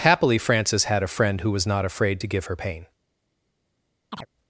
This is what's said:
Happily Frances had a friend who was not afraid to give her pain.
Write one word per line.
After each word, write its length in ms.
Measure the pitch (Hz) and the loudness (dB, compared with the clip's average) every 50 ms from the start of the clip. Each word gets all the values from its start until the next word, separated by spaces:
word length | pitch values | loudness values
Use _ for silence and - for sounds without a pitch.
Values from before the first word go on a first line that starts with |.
Happily 380 | - 160 175 - - 131 117 107 | 6 6 6 6 4 2 2 2
Frances 460 | - - 123 110 107 - - 101 - | 2 2 2 2 2 0 0 0 0
had 180 | - 107 101 95 | 0 0 0 0
a 40 | |
friend 340 | 90 - - 113 101 98 90 | -2 0 0 0 2 2 -2
who 100 | 85 110 | -2 -2
was 160 | 101 101 92 | -2 0 -2
not 180 | 107 101 101 95 | 0 -2 -2 -2
afraid 360 | 92 - - 113 98 98 92 | -4 -2 -2 -2 -2 0 -4
to 80 | - | -6
give 180 | 101 98 95 - | -4 -4 -4 -4
her 140 | - 90 | -6 -8
pain. 340 | - - 101 85 82 85 _ _ _ _ _ _ _ _ _ _ _ _ _ _ _ _ _ _ _ _ _ _ _ _ _ - - - _ _ _ _ | -6 -6 -8 -8 -8 -14 _ _ _ _ _ _ _ _ _ _ _ _ _ _ _ _ _ _ _ _ _ _ _ _ _ -16 -16 -16 _ _ _ _